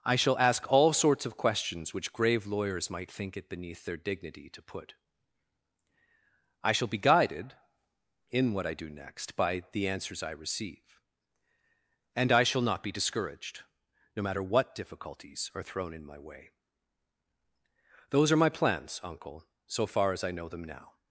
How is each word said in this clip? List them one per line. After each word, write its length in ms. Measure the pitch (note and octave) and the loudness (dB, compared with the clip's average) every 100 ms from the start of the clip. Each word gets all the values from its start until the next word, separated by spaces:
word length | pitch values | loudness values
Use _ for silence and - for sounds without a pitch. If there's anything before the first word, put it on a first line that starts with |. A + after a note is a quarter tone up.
I 120 | - | 2
shall 220 | B2+ C#3 B2+ | 2 4 4
ask 320 | B2 A#2+ - | 4 4 4
all 220 | C3+ D#3+ | 6 8
sorts 340 | D3+ D#3 C#3 B2 | 6 4 4 -2
of 100 | - | 0
questions 560 | A#2 G2+ - F2 D#2+ | 2 2 -4 -8 -6
which 200 | F#2+ - | -8 -8
grave 340 | - A2+ A#2 G2+ | 0 2 2 0
lawyers 420 | G#2 G2+ F2+ - | -2 -2 -2 -4
might 220 | F2 F#2 | -6 -8
think 260 | - G2 F#2+ | -8 -8 -8
it 120 | - | -10
beneath 360 | F2 F2 E2 | -10 -8 -10
their 120 | - E2+ | -8 -6
dignity 520 | G2 F2+ D#2 - C#2+ | -6 -6 -8 -14 -18
to 120 | - | -20
put. 340 | - F#2 - - _ _ _ _ _ _ _ _ _ _ _ _ _ _ _ _ | -14 -14 -14 -20 _ _ _ _ _ _ _ _ _ _ _ _ _ _ _ _
I 80 | G#2 | 0
shall 160 | A2 A2+ | 2 0
be 100 | G#2+ | 2
guided, 560 | C3 E3+ C#3 D2+ B2+ - _ _ _ _ _ _ _ | 4 6 4 -2 -12 -16 _ _ _ _ _ _ _
in 240 | B2 B2+ | 0 2
what 120 | G2 | 0
I 80 | E2+ | -4
do 160 | D#2+ D#2+ | -6 -10
next, 460 | D2 C#2 - - | -12 -14 -12 -10
by 280 | - F2+ F2+ - | 0 0 0 -4
the 140 | G#2 G2 | -4 -2
answers 360 | F#2+ - F2 | -2 -6 -8
I 80 | D#2+ | -8
receive. 680 | D#2 D#2 - G#2 - _ _ _ _ _ _ _ _ _ _ _ _ _ | -8 -8 -8 -8 -12 _ _ _ _ _ _ _ _ _ _ _ _ _
And 160 | - B2+ | -2 4
I 100 | A#2+ | 6
shall 200 | B2 C3 | 4 2
not 180 | A#2+ F2+ | 0 -2
be 100 | G#2 | -4
discouraged, 720 | G2 - A2+ F2 - - - - _ _ _ _ | -4 -4 -2 -6 -8 -14 -16 -20 _ _ _ _
no 80 | - | -6
matter 180 | G2+ F#2+ | -4 -4
what 340 | F#2+ A#2 C3 | 4 2 2
difficulties 760 | - F#2+ - - C#2 D2 C#2 - | -8 -12 -10 -12 -12 -14 -10 -10
are 100 | F#2+ | -8
thrown 300 | F2 F#2+ F2+ | -6 -6 -6
in 120 | E2 | -8
my 120 | D2 D2 | -14 -16
way. 320 | D2+ C#2 C2+ _ _ _ _ _ _ _ _ _ _ _ _ _ _ - _ | -16 -18 -20 _ _ _ _ _ _ _ _ _ _ _ _ _ _ -20 _
Those 220 | C#3 D3+ | 4 6
are 60 | D#3 | 6
my 120 | D#3+ | 4
plans, 500 | D#3 C#3+ E2+ - - | 4 2 2 -4 -10
uncle, 420 | F2+ D#2+ - D#2 - _ _ | -10 -10 -12 -14 -18 _ _
so 180 | - | -4
far 280 | G#2+ G#2+ G2 | 0 2 2
as 100 | F#2 | 0
I 80 | F#2 | -4
know 180 | F2+ E2 | -4 -8
them 140 | E2+ | -10
now." 300 | E2 C2+ - _ _ | -10 -14 -18 _ _